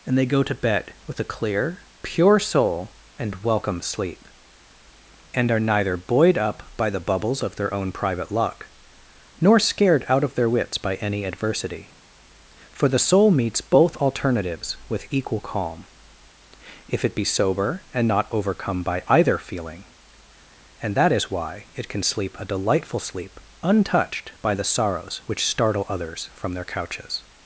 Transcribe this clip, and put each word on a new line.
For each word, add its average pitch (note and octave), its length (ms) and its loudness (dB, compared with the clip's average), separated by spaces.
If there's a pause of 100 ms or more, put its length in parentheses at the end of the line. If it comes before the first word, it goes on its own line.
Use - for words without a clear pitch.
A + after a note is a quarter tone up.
and C3 120 0
they C3 80 2
go C#3 180 0
to C3+ 120 -2
bed A2 380 -2 (140)
with - 120 -8
a A2 100 -4
clear, A#2 520 -2 (200)
pure G3 380 4
soul G2+ 520 0 (280)
and G2+ 240 -6
welcome G#2 380 0
sleep, - 460 -6 (1040)
and A#2+ 180 0
are A2+ 80 2
neither G#2 360 2
buoyed C3+ 420 4
up G#2+ 260 -4 (120)
by A2 140 0
the F#2+ 100 -2
bubbles G#2 440 -2
of G2+ 120 -6
their G2+ 180 -2
own F#2+ 180 -4
private F2+ 400 -4
luck, G#2+ 380 -2 (720)
nor G#3 200 6
scared F#3 500 2
out C3+ 140 4
of C3+ 120 -4
their A#2 140 2
wits A2+ 280 0
by F#2+ 180 -2
any G2+ 280 -4
adversity: F#2 680 -4 (800)
For - 160 0
the C3 120 2
soul G#3 300 6
meets B2 320 2
both D#3 360 4
alternatives A2 800 -2 (120)
with - 220 -4
equal C3 300 -2
calm, E2+ 440 -6 (1040)
if - 180 -2
it A2+ 100 -2
be G2+ 100 -2
sober G2 580 0 (100)
and A#2 140 0
not G#2+ 240 2
overcome F#2+ 520 -2
by F2+ 240 -2
either C3 300 4
feeling; E2+ 480 -10 (960)
and G2+ 140 -4
that D#3 160 4
is A2 180 0
why F2 460 -8
it A#2+ 120 -8
can G#2 140 -6
sleep G2 380 -4
a F#2+ 60 -8
delightful G#2 540 -2
sleep - 400 -10 (220)
untouched F#3+ 680 2 (100)
by G#2+ 140 2
the G2 80 -4
sorrows F#2 640 -2
which - 180 -4
startle G#2+ 420 0
others E2+ 460 -8
from F#2 200 -6
their F2+ 120 -6
couches. - 560 -8 (240)